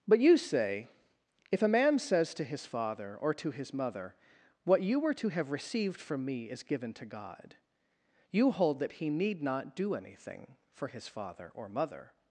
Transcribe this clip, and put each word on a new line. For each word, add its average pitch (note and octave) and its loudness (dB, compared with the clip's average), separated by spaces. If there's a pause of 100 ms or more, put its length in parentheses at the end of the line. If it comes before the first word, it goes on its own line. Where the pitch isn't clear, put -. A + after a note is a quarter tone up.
But A3 8
you D#4 10
say, G#2+ 0 (640)
'If F#3+ 2
a G#3+ 6
man C4 6
says E3 2
to E3 -4
his C3 -6
father G#2+ -4
or D3+ 0
to D3+ -4
his B2+ -10
mother, G#2+ -6 (480)
What F#3 6
you A3+ 2
were D4+ 0
to A3 -2
have D3+ -2
received F#3+ -2
from C#3 -6
me B2 -6
is B2 -10
given B2 -2
to - -12
God,' G#2 -14 (760)
you A#3+ 4
hold E3 2
that C#3 -2
he D#3 -4
need F3 0
not C3+ -2
do F#3+ -2
anything G2 -12 (160)
for - -8
his A2+ -12
father F#2 -10
or A2+ -12
mother. G2 -4 (160)